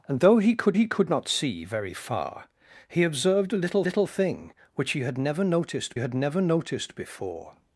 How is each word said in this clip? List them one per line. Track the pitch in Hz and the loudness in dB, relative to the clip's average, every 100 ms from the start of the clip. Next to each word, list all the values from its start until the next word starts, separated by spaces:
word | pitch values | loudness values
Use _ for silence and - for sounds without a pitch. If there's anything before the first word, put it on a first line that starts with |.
| - | -4
And | 135 | 4
though | 180 226 | 8 8
he | 202 | 6
could | 226 208 | 2 2
he | 190 226 | 2 0
could | - 175 | 0 2
not | 143 - | 0 0
see | - 147 85 | -2 -2 -4
very | 85 110 98 | -6 -6 -6
far, | 85 - 107 69 - - _ _ - - | -10 -6 -4 -4 -10 -20 _ _ -20 -6
he | 170 | 0
observed | 170 143 185 196 190 | 0 2 2 2 2
a | 208 | -2
little | 175 202 | 0 0
little | 180 208 190 | 0 0 0
thing | - 185 80 80 - _ | 0 -2 -2 -10 -20 _
which | - 143 | -6 -4
he | 147 | -2
had | 127 127 | -4 -2
never | 139 151 | -2 0
noticed | 196 170 151 127 - 120 | 2 0 0 -6 -6 -6
had | 127 | -4
never | 123 143 165 | -2 0 0
noticed | 180 165 - 123 - | 2 2 0 -6 -8
before. | - 95 - 95 82 80 - _ | -10 -12 -10 -8 -8 -14 -20 _